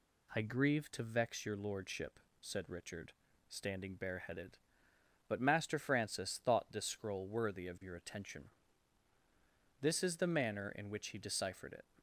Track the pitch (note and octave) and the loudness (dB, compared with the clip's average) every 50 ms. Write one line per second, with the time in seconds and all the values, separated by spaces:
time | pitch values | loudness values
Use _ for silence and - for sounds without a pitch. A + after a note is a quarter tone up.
0 | _ _ _ _ _ _ - A2+ A2 G#2+ A#2+ B2 C#3 C#3+ D3 D3+ D3 - - - | _ _ _ _ _ _ 0 0 0 2 4 4 6 6 6 4 0 -4 -6 -6
1 | A#2+ A2+ A2+ A#2 A#2 - - - - G#2 G#2+ G2+ G2+ G#2 G2+ G2 F#2 - - - | -6 2 4 2 2 2 0 -6 -2 -2 -2 0 0 -2 -2 -2 -2 -4 -4 -4
2 | D#2+ - _ - _ _ _ _ - - - G2+ F2 - F2 F2 - - F2+ E2 | -4 -6 _ -16 _ _ _ _ -12 -4 -4 -4 -4 -4 -8 -8 -6 -6 -8 -8
3 | - - - _ _ _ _ _ _ _ - - - G2+ G2 F#2+ F#2+ F#2+ F#2+ F#2 | -8 -10 -16 _ _ _ _ _ _ _ -12 -4 -2 -2 -2 -2 -4 -6 -4 -4
4 | F#2+ F#2 F2+ F2+ - - E2+ F2 F2 E2+ - - _ _ _ _ _ _ _ _ | -2 -2 -2 -2 -4 -6 -6 -6 -8 -10 -14 -20 _ _ _ _ _ _ _ _
5 | _ _ _ _ _ _ - - B2 C#3 D3+ E3 - - - C#3+ - - C3+ A#2+ | _ _ _ _ _ _ 2 4 6 6 6 6 4 0 -2 -2 2 4 4 4
6 | A2 G2+ - - G2 - - - - B2+ A#2 G#2 - - - G#2+ - - - - | 4 2 0 -4 -4 -4 -6 0 4 6 6 6 4 0 -6 -4 -4 -4 -6 -4
7 | - G#2+ G2+ F#2+ F#2+ G2 G#2 A#2 A#2 G#2+ F#2 F#2 F2+ F2+ F2+ F#2 F#2+ F#2+ F2 E2+ | -2 -2 -2 -2 -2 -2 0 2 2 0 0 -2 -6 -6 -6 -8 -8 -8 -10 -8
8 | _ - - G#2 G2+ - - D2+ C#2 C2+ _ _ _ _ _ _ _ _ _ _ | _ -8 -8 -6 -8 -6 -10 -12 -12 -14 _ _ _ _ _ _ _ _ _ _
9 | _ _ _ _ _ _ _ _ _ _ _ _ _ _ _ _ C3 D3+ E3 - | _ _ _ _ _ _ _ _ _ _ _ _ _ _ _ _ 2 2 4 4
10 | F#3 F#3 E3 E3 F#3 F3 E3+ D3+ B2+ A2 G#2 G2+ G2 G#2 - - G#2 G2+ G#2 G#2 | 0 0 2 2 2 4 4 4 2 2 0 -2 -4 -6 -6 -6 -6 -4 -4 -4
11 | - - - G2+ G2+ G2+ - - G#2 F#2+ F2+ - - - - - - _ _ - | -4 -6 -8 -6 -4 -2 0 0 0 0 -2 -4 -10 -12 -12 -12 -16 _ _ -20